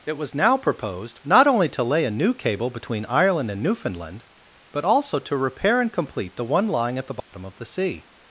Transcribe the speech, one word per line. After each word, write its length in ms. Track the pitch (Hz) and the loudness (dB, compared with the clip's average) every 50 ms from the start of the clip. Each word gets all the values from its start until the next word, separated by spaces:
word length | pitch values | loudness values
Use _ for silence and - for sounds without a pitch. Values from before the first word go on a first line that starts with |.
| _ | _
It 140 | 147 151 | -6 -6
was 160 | 143 156 131 - | -6 -6 -6 -2
now 240 | 143 170 220 269 | 2 4 4 4
proposed 600 | 262 - 151 131 - - 104 92 90 104 120 - - - | 4 2 0 0 0 -4 -6 -4 -6 -8 -10 -12 -12 0
not 220 | 139 180 233 285 | 4 6 6 8
only 240 | 294 254 214 180 - | 6 6 4 2 2
to 140 | - - 123 | 0 -2 0
lay 220 | 117 139 165 151 | 2 2 2 2
a 60 | 117 | 2
new 220 | 104 113 160 233 247 | 2 2 2 0 0
cable 380 | - - 123 104 95 113 127 | 0 0 0 0 0 -2 -4
between 340 | 117 120 - - 120 107 107 | -4 -6 -6 -4 -4 -4 -2
Ireland 460 | - 120 143 180 196 185 160 127 107 | 0 2 4 4 4 2 0 -2 -4
and 100 | 101 98 | -4 -2
Newfoundland, 640 | 113 170 226 - - 113 90 87 82 80 87 113 - - - - - - - - _ - | 0 -2 -2 -2 -4 -6 -6 -6 -10 -12 -12 -16 -18 -20 -20 -20 -20 -20 -20 -20 _ -6
but 120 | - 143 143 | -6 -2 2
also 360 | 185 226 277 285 - - 139 | 2 2 2 2 0 -4 -4
to 180 | - - 143 | -2 -2 -2
repair 420 | 135 135 131 - - - 202 233 254 | 0 0 -2 -2 0 0 2 2 2
and 140 | 240 226 - | 0 0 -2
complete 440 | - 156 - - - 98 90 - | -4 -4 -4 -4 -6 -6 -6 -6
the 80 | - 120 | -6 -4
one 220 | 117 139 180 214 | 0 0 0 2
lying 300 | 220 165 120 117 120 123 | 2 0 0 0 -2 -4
at 100 | 131 131 | -6 -6
the 60 | - 120 | -8 -10
bottom 320 | 113 - _ - 92 92 | -10 -10 _ -16 -14 -14
of 120 | 95 - | -14 -14
the 100 | - - | -14 -12
sea. 440 | - - - 190 185 107 78 - - - - - - | -8 -4 -4 -4 -4 -4 -8 -14 -20 -20 -20 -20 -20